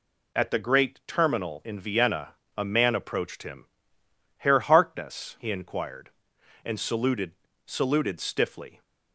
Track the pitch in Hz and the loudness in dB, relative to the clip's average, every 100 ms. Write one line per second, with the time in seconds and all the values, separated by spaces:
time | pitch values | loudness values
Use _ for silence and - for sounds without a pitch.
0 | _ _ _ 120 117 117 104 135 135 _ | _ _ _ -2 0 0 2 2 2 _
1 | - - 160 117 87 76 - 104 98 104 | -6 0 2 2 -2 -8 -10 -8 -2 2
2 | 120 80 73 _ _ - 101 110 120 107 | 2 0 -6 _ _ -6 0 2 2 0
3 | - 101 87 - 85 67 - _ _ _ | -4 -6 -6 -8 -12 -14 -20 _ _ _
4 | _ _ _ _ 139 139 113 160 175 - | _ _ _ _ 2 2 8 6 6 -6
5 | 71 - - - 117 98 87 95 76 65 | -10 -12 -14 -10 -6 -4 -4 -6 -6 -10
6 | - _ _ _ _ - - 110 - 113 | -20 _ _ _ _ -14 -8 -6 -4 0
7 | 127 120 87 _ _ _ - - 131 151 | 0 0 -4 _ _ _ -14 -2 0 2
8 | 120 87 - - - - 67 - _ _ | 0 -4 -6 -2 -2 -4 -16 -18 _ _
9 | _ | _